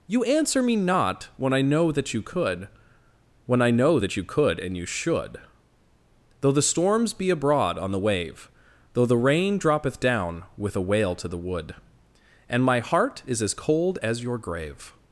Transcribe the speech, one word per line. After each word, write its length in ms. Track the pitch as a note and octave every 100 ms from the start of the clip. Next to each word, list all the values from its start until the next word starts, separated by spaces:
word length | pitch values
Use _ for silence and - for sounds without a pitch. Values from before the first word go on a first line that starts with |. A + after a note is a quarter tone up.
| -
"You 160 | A#3
answer 380 | A3+ D4+ D4+ C4
me 140 | B3
not 540 | A3 F3+ F#3 F#2+ F#2+ - -
when 160 | C3
I 80 | C3+
know 300 | C3+ D3 E3+
that 220 | D3 C3+
you 80 | A2+
could 460 | G#2 F3+ B2 F2+ G2 - - _ _ _ _ _
When 160 | - B2
I 100 | A#2+
know 280 | A#2+ C#3 D#3
that 180 | F#2+ -
you 80 |
could 360 | F2 - C#3 E2+
and 160 | F#2 F#2
you 100 | E2+
should; 540 | - E3 B2 G#1+ - - _ _ _ _ _ _ _ _ _
Though 100 | C#3
the 100 | C#3+
storms 520 | C#3 - F3+ A3 A3+
be 160 | - F#3
abroad 480 | E3+ C#3+ D3 F#2 E2+
on 140 | F#2+
the 80 | G2
wave; 500 | G#2 F#2+ E2 - - _ _ _ _
Though 120 | B2 A#2+
the 120 | A#2+
rain 400 | B2+ D#3 G3 G3+
droppeth 420 | D#3+ D3+ C#3 -
down 460 | B2+ A#2 F2 E2+ - -
with 180 | G2+ G2+
a 60 |
wail 340 | F#2 G#2 G2 F2
to 120 | F2
the 100 | F2
wood, 380 | F2+ F2 D#2 - - _ _ _ _ _ _
And 160 | B2
my 160 | B2+ B2
heart 440 | G#2+ E3+ C4 - -
is 160 | A#2
as 120 | G#2
cold 440 | - - D#3 F3+ F3+
as 200 | A2 A#2
your 160 | A#2+ B2
grave!" 560 | F#2 E2+ D#2 C#2 - _ _